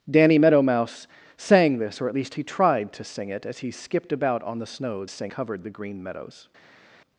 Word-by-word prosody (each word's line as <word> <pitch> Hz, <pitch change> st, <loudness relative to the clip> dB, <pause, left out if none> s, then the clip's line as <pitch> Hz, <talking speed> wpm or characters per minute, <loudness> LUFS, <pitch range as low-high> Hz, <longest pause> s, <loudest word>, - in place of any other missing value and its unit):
DANNY 155 Hz, 0 st, +7 dB
MEADOW 150 Hz, -2 st, +7 dB
MOUSE 120 Hz, -3 st, -1 dB, 0.3 s
sang 170 Hz, -10 st, +5 dB
this, 110 Hz, -1 st, -6 dB
or 125 Hz, -, -1 dB
at -, -, -9 dB
least 135 Hz, -1 st, -4 dB
he 150 Hz, -, -6 dB
tried 145 Hz, -, +1 dB
to -, -, -13 dB
sing 100 Hz, -, -10 dB
it, 100 Hz, +1 st, -9 dB
as 125 Hz, -, -10 dB
he 125 Hz, -, -7 dB
skipped 170 Hz, +8 st, -6 dB
about 135 Hz, -5 st, -1 dB
on 115 Hz, -, -8 dB
the 115 Hz, -, -8 dB
snow 110 Hz, -4 st, -8 dB
sing 100 Hz, +1 st, -10 dB
covered 110 Hz, -5 st, -8 dB
the -, -, -10 dB
Green 100 Hz, -1 st, -12 dB
Meadows. 95 Hz, 0 st, -14 dB
125 Hz, 210 wpm, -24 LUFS, 105-150 Hz, 0.3 s, DANNY